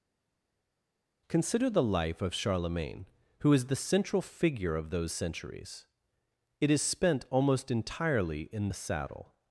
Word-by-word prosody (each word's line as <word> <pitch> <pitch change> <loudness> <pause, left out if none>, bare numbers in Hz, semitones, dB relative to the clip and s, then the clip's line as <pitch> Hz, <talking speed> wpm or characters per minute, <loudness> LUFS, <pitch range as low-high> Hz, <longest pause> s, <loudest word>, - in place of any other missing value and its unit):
Consider 235 +11 +2
the 205 - +4
life 85 -8 0
of 95 -4 -2
Charlemagne, 85 +1 -2 0.3
who 150 - +6
is 130 -4 +5
the 135 - 0
central 195 - +1
figure 115 - -1
of 80 0 -6
those 85 -1 -2
centuries. 85 -3 -7 0.7
It 150 - +3
is 150 -2 +5
spent 150 -2 +2
almost 135 0 +2
entirely 110 - -1
in 105 -2 -3
the 100 - -3
saddle. - - -7
120 Hz, 135 wpm, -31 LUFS, -, 0.7 s, who